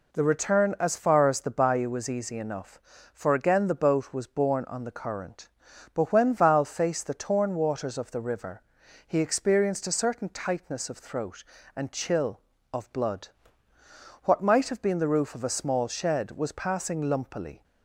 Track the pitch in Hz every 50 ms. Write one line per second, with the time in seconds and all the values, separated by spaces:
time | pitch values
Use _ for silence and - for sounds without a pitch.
0 | _ _ _ 160 147 151 151 151 - - 196 202 202 202 - - 175 170 - -
1 | - 175 156 151 143 139 131 - - 139 117 - 135 127 127 127 123 120 120 123
2 | 117 - 127 123 117 - 120 113 110 110 104 95 92 - - - _ _ - -
3 | - - _ - - 151 139 135 - 175 185 196 202 185 165 - 156 143 139 139
4 | 131 - - 131 120 _ _ 147 143 139 135 131 117 - - 127 123 117 _ -
5 | - 123 107 98 92 95 113 - - _ _ _ _ - - - - - _ 165
6 | 160 - - 220 240 254 247 - 180 160 156 151 147 - - - 170 170 160 -
7 | - - - _ - - 202 202 202 202 185 165 156 156 147 131 - 135 120 135
8 | 117 - - 123 113 123 117 107 - 92 90 - _ _ _ _ _ - - -
9 | _ _ - 160 160 147 - - _ 202 196 202 202 202 190 - - 185 175 -
10 | - 233 233 - 208 185 _ - - 196 180 170 _ _ 147 123 - - 120 -
11 | - - - 127 110 92 - - - - - - - - _ - 139 127 - -
12 | - - 175 160 143 113 95 _ _ _ _ _ _ _ - 123 113 _ - 131
13 | 120 110 101 95 - - _ _ _ _ _ _ _ _ _ _ _ - - -
14 | - - - _ _ - 175 - 185 202 214 262 269 - 262 - - 196 185 170
15 | 160 147 151 151 147 - - 127 120 123 - - - 143 131 127 120 117 - -
16 | - 170 156 135 107 95 85 - 156 147 - - - 185 190 185 - - 175 160
17 | 147 143 143 135 127 _ - 113 87 87 - - _ _ _ _